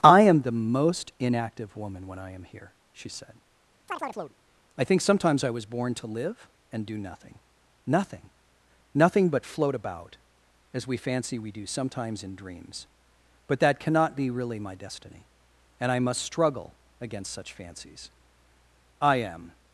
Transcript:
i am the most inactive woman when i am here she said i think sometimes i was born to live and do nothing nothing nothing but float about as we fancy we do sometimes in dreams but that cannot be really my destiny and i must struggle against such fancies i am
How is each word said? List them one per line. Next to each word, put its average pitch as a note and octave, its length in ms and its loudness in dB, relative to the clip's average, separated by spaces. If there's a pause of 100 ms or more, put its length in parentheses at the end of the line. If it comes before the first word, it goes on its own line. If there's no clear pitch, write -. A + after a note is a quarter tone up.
i F3+ 180 12
am F3 200 8
the B2 100 -2
most B2 680 0
inactive A#2 560 -2
woman G2 320 -10
when F#2 100 -12
i F#2+ 140 -12
am F#2 120 -16
here F#2+ 300 -20 (180)
she - 180 -16
said - 300 -16 (1400)
i D#3+ 60 0
think F#3+ 180 4
sometimes E3+ 420 4
i C3 60 0
was A2+ 160 -6
born A#2+ 300 -4
to - 120 -12
live B2 400 -8 (240)
and A2 140 -6
do G#2+ 120 -8
nothing - 420 -14 (460)
nothing D#3+ 440 -2 (640)
nothing F3+ 360 6
but C3+ 160 0
float C#3+ 280 -2
about F#2 440 -10 (540)
as B2+ 140 -6
we B2+ 120 -4
fancy B2+ 420 -6
we G#2+ 100 -10
do G2+ 160 -12
sometimes A#2 560 -6
in F#2+ 140 -12
dreams F2+ 500 -16 (640)
but C#3+ 120 0
that C#3+ 200 2
cannot D#3+ 360 0
be C3+ 140 -2
really A#2+ 300 -6
my F#2+ 160 -10
destiny F#2 500 -18 (540)
and B2 100 0
i B2 80 2
must B2 240 0
struggle D3 560 -2 (220)
against G#2+ 340 -10
such - 200 -14
fancies - 580 -18 (880)
i C#3+ 140 4
am E2+ 380 -8 (200)